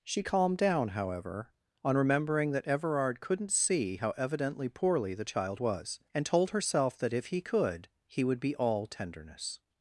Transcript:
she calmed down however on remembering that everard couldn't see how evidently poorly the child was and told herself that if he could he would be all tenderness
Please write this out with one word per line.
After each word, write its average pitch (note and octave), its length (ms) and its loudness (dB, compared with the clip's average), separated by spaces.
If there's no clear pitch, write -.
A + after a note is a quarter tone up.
she - 200 -4
calmed F#3 340 2
down E3+ 320 2
however F#2 600 -4
on C3+ 140 4
remembering D3 540 2
that C#3 160 -2
everard C#3+ 520 0
couldn't F#3+ 320 -2
see G#2 460 2
how A2 160 0
evidently C#3 580 -2
poorly C#3 440 0
the G#2 120 -6
child G2 360 -2
was G#2 400 -2
and D3 100 0
told F3+ 260 4
herself D3+ 480 0
that A#2+ 140 0
if A#2+ 140 -2
he F3+ 140 -2
could F#2+ 480 0
he - 160 -2
would B2+ 160 2
be C3+ 160 -2
all A2 320 0
tenderness D#2+ 720 -10